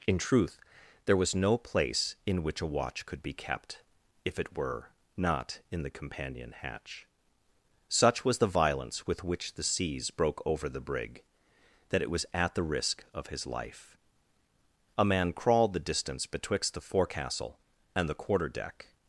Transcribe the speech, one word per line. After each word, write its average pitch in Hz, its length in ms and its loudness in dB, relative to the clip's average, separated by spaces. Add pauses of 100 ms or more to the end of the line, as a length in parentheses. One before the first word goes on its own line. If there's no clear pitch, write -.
In 95 100 4
truth, 107 400 2 (480)
there 101 120 6
was 92 180 2
no 98 220 4
place - 580 -2 (100)
in 92 180 0
which 78 180 -2
a 85 40 -2
watch 71 400 -4
could - 160 -10
be 71 120 -8
kept, - 480 -8 (440)
if - 140 -4
it - 180 -6
were 64 320 -4 (260)
not 82 440 0 (100)
in 85 140 -4
the 69 60 -4
companion 65 720 -10
hatch. - 440 -12 (800)
Such - 360 4
was 127 140 4
the 117 80 6
violence 73 600 2
with 90 160 -2
which 87 300 -4
the 80 100 -8
seas 69 460 -2
broke 78 360 0
over 76 240 -2
the 65 100 -8
brig 64 440 -6 (680)
that 95 120 2
it 62 80 -2
was 85 160 -2 (100)
at 87 180 2
the 95 80 0
risk 73 420 -2 (120)
of 71 120 -8
his - 180 -8
life 60 520 -8 (1000)
a 104 100 4
man 92 260 4
crawled 117 420 4
the 87 60 0
distance 73 480 -4
betwixt - 460 -2
the 85 60 -6
forecastle - 800 -2 (380)
and 87 140 2
the 76 40 -2
quarter 85 360 0
deck. - 400 -10 (180)